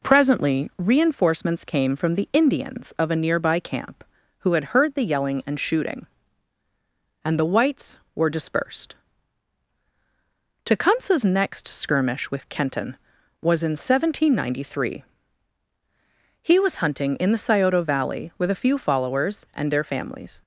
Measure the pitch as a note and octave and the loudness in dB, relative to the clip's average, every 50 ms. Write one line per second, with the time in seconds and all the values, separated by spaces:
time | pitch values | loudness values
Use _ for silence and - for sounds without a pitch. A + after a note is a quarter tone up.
0 | - - C4+ C#4+ C#4 B3+ A#3+ - C#3+ C#3+ C3+ C3+ D3 - _ - F3 F#3+ B3 D4 | 4 6 6 6 6 6 4 2 2 0 0 0 -2 -4 _ -4 0 2 2 4
1 | E4 E4 C#4+ - F#3 E3 D#3+ - - E3+ E3+ - - - - C#3+ C3+ C3 C3+ C#3 | 2 2 2 2 2 2 2 0 -2 -4 -4 -4 -6 -4 -2 0 0 0 0 0
2 | - E3 E3+ F#3+ G3+ _ - D#4 E4 C#4+ F#3 B2+ - - - - - - - - | 0 0 0 -2 -2 _ 2 4 4 4 2 0 -2 -6 -10 -12 -14 -12 -4 -4
3 | D#3+ D#3 E3 D#3+ D#3+ D#3+ E3 E3+ D#3+ D#3+ E3 F3 _ - - A#2+ - - - _ | -2 0 0 0 0 0 0 2 2 2 0 0 _ -4 -8 -8 -8 -10 -16 _
4 | - _ _ _ _ _ _ _ _ F#3 E3+ D#3 C#3+ - - B3+ D4 D#4 - D4 | -20 _ _ _ _ _ _ _ _ 0 2 2 -2 2 2 2 2 2 0 -2
5 | A#3+ E3 D3 C#3 C#3 C#3 C#3 C3+ - C#3+ D3 D3 - - E3 D#3+ C#3 - - - | -2 0 0 0 0 -2 -2 -4 -4 -6 -6 -6 -2 0 0 0 0 -2 -6 -8
6 | - _ _ _ _ _ _ _ _ _ _ _ _ _ _ _ _ _ _ _ | -14 _ _ _ _ _ _ _ _ _ _ _ _ _ _ _ _ _ _ _
7 | _ _ _ _ _ D#3 E3 D#3 D#3+ E3 F#3 A3 B3 C#4+ C#4+ - - - - _ | _ _ _ _ _ -2 0 2 2 2 4 4 4 2 0 -6 -14 -18 -20 _
8 | _ _ _ - D#3+ D#3 D#3 D#3+ - - - - - - - - - _ - _ | _ _ _ 0 0 0 0 -4 -8 -4 -4 -4 -4 -4 -12 -16 -16 _ -18 _
9 | _ _ _ _ _ _ _ _ _ _ _ _ _ _ _ _ _ _ _ _ | _ _ _ _ _ _ _ _ _ _ _ _ _ _ _ _ _ _ _ _
10 | _ _ _ _ _ _ _ _ _ _ _ _ _ - A3 - - E4+ A4+ B4+ | _ _ _ _ _ _ _ _ _ _ _ _ _ 0 0 2 4 2 2 2
11 | - - F#4+ C#4+ - F#3+ F#3 F#3+ G3 - - - - - - - - - D3+ C#3 | 2 0 0 2 2 2 2 2 0 -2 -6 -14 -14 -14 -12 -12 -2 0 0 2
12 | C3 B2+ A#2+ C3 - - - C3+ - _ - - C#3+ C3+ - - - - - _ | 2 0 -2 -4 -6 -6 -6 -8 -8 _ -4 -4 -4 -2 -2 -6 -6 -6 -12 _
13 | _ _ _ _ _ _ _ _ - E3 E3+ D#3+ E3 D#3+ D#3 D3+ - - B3+ C4 | _ _ _ _ _ _ _ _ 0 0 0 2 0 -2 -2 -4 0 0 2 2
14 | C#4+ E4 C#4+ - D#4 D#4 C4 E3+ B2+ B2 B2+ A#2+ C#3 - - D3 C3 G#2 - - | 2 -2 0 2 2 2 2 2 0 -2 -4 -6 -8 -8 -4 -4 -4 -4 -4 -8
15 | - _ _ _ _ _ _ _ _ _ _ _ _ _ _ _ _ _ _ _ | -14 _ _ _ _ _ _ _ _ _ _ _ _ _ _ _ _ _ _ _
16 | _ _ _ _ _ _ _ _ _ - E4+ F#4+ G4+ F#4+ - - F3 D#3 C#3+ - | _ _ _ _ _ _ _ _ _ 2 4 4 4 0 -2 -2 -2 -2 -2 -2
17 | C#3+ C#3 C#3 - F3+ F#3+ A3+ G#3+ - - A3 G3+ F#3+ F#3 F#3 F3+ E3+ D3+ C#3+ C#3 | -2 -2 -2 0 0 0 0 0 0 0 2 2 2 2 2 0 0 0 0 0
18 | C3 C3 - C3+ - F3 _ _ F3+ F3+ G3 - - B3+ C#4 C4+ - D#3 C#3 C3 | 0 -2 -4 -8 -10 -12 _ _ -2 -2 -2 0 0 0 0 0 0 0 0 0
19 | C3 B2+ C3 C3+ C#3+ F#3+ G#3 - - _ _ - - D3 C#3+ D3 D#3 - C#3+ C3 | 0 -2 -2 -2 -2 -2 -4 -8 -16 _ _ -4 -2 0 0 -2 -2 -2 -6 -6
20 | - B1 - - - - - - _ | -6 -8 -12 -14 -14 -16 -18 -20 _